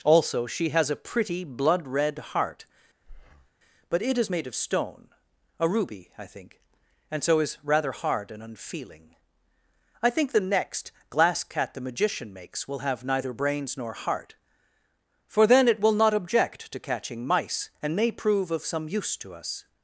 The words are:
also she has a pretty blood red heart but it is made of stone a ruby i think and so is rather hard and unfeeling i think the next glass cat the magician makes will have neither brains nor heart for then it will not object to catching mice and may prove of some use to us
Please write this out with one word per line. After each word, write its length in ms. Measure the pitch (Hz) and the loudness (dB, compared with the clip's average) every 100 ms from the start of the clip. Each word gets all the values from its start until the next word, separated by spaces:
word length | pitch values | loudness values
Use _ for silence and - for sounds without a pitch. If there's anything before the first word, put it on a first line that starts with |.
also 440 | 151 165 151 127 120 | 8 6 6 -2 -4
she 220 | - 165 | -2 0
has 200 | 156 139 | 2 0
a 60 | |
pretty 480 | 147 - 233 208 180 | -2 -2 -2 -2 -4
blood 440 | 165 120 139 180 143 | -6 0 2 2 0
red 300 | 135 147 143 | 0 0 -2
heart 460 | - 175 101 - - _ _ _ - - - - _ _ _ _ _ | -4 -2 -2 -4 -20 _ _ _ -18 -18 -18 -20 _ _ _ _ _
but 140 | 175 | -2
it 160 | 240 247 | 0 0
is 140 | 196 | 0
made 160 | 180 131 | -2 -2
of 100 | |
stone 540 | - - 185 107 - - _ _ _ _ _ | -8 -2 -2 -2 -8 -20 _ _ _ _ _
a 100 | 165 | 2
ruby 420 | 220 160 101 90 - | 2 0 -6 -14 -14
i 80 | 98 | -14
think 340 | 101 92 - _ _ _ _ _ | -14 -18 -20 _ _ _ _ _
and 120 | 151 | -4
so 160 | 165 160 | 2 2
is 200 | 151 - | 2 -4
rather 280 | 143 156 147 | 0 0 0
hard 400 | - 160 117 101 | -4 -2 -2 -4
and 100 | 107 | -12
unfeeling 760 | 113 110 - 165 104 80 80 _ _ _ _ _ _ _ _ _ | -12 -14 -10 -10 -10 -16 -20 _ _ _ _ _ _ _ _ _
i 80 | 240 | 0
think 220 | 277 285 | 0 2
the 100 | 214 | 2
next 500 | 185 196 - - - _ _ | 2 0 0 -8 -12 _ _
glass 320 | 139 170 175 | 2 4 2
cat 320 | - 156 131 | -4 -4 -4
the 60 | 135 | -4
magician 520 | 127 123 202 - 113 | -8 -2 -2 -2 -10
makes 340 | 95 90 - - | -12 -12 -12 -8
will 120 | 139 | -4
have 260 | 139 123 | -2 -4
neither 260 | 127 135 131 | -2 -2 -2
brains 460 | 117 143 147 139 - | -2 -2 0 -4 -6
nor 160 | 117 | -8
heart 420 | 110 - 120 - - _ _ _ _ _ _ _ _ _ | -6 -4 -4 -6 -20 _ _ _ _ _ _ _ _ _
for 180 | - | 4
then 220 | 214 262 247 | 8 8 6
it 120 | 196 | 4
will 140 | 214 | 4
not 220 | 214 220 | 4 4
object 560 | 208 180 233 151 - - | 2 2 2 0 -4 -12
to 80 | - | -12
catching 480 | - 117 - 117 127 | -4 -4 -4 -8 0
mice 420 | 175 107 - - _ | 0 0 -8 -8 _
and 140 | 151 | -2
may 160 | 175 233 | 0 0
prove 380 | 233 214 202 175 | 0 0 2 0
of 160 | 165 | -4
some 240 | - 160 156 | -4 -6 -4
use 260 | 202 - - | -4 -4 -8
to 180 | 98 | -10
us 300 | 85 - - _ _ | -12 -10 -12 _ _